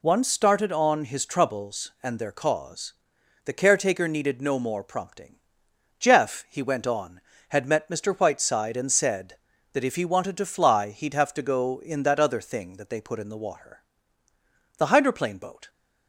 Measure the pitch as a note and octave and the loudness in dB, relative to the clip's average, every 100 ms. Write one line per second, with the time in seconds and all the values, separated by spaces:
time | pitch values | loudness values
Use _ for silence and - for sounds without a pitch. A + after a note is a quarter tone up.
0 | D#3+ G3+ B3+ - G3+ G3+ G#3 D#3 D#3 D3+ | 2 2 0 2 4 4 0 0 0 0
1 | C3+ C#3 - F3+ C#3 G#2 G2+ - - _ | -4 -6 -4 2 2 0 -10 -10 -12 _
2 | B2+ A#2 G#2+ - D#3 F#2+ C2 F#2+ - _ | -8 -6 -8 -4 -2 -2 -6 -14 -16 _
3 | _ _ _ _ - - F#3+ G3 F#3+ F3+ | _ _ _ _ -10 2 4 6 2 0
4 | E3+ D3+ C#3+ B2 C#3+ C3+ A#2 G#2 - A#2 | -2 -2 -2 -2 -4 -2 -2 -6 -6 -10
5 | F2+ - D2 _ _ _ _ _ _ _ | -10 -18 -20 _ _ _ _ _ _ _
6 | - G#3 A2 - - C#3+ B2+ C3 B2 A2 | 6 6 4 -6 -10 -8 -4 -2 -2 -4
7 | F2+ F2+ _ _ _ D3 B2+ D#3 - E3 | -6 -20 _ _ _ -2 2 0 0 -4
8 | - F3+ F3 C#3+ - A#2 A2 A#2+ C3 - | -4 2 2 2 -2 -2 -2 -6 0 0
9 | C#3 G2 F#2 - _ _ _ C3+ B2+ F3 | 0 -2 -10 -20 _ _ _ -4 -2 -2
10 | F3 F#3 F#3 F3+ G3 - D#3 G#2+ G#3 G3+ | 0 0 -2 -6 -8 4 4 4 0 -6
11 | D3+ C#3 C#3+ - C3 C3 B2+ B2+ - D3+ | -4 0 0 0 -2 -2 -2 -4 -6 -2
12 | C#3+ C#3+ D3 A#2+ - A#2 F2+ F#2+ G#2 A2+ | 0 2 2 0 -6 -10 -10 -16 -10 -10
13 | - A2 G#2 G#2+ G#2+ - - - _ _ | -8 -10 -8 -10 -10 -12 -20 -20 _ _
14 | _ _ _ _ _ _ _ _ D3+ C4 | _ _ _ _ _ _ _ _ 4 4
15 | C#4 - A#2+ G2 - - - _ _ _ | 4 -2 -6 -6 -14 -18 -20 _ _ _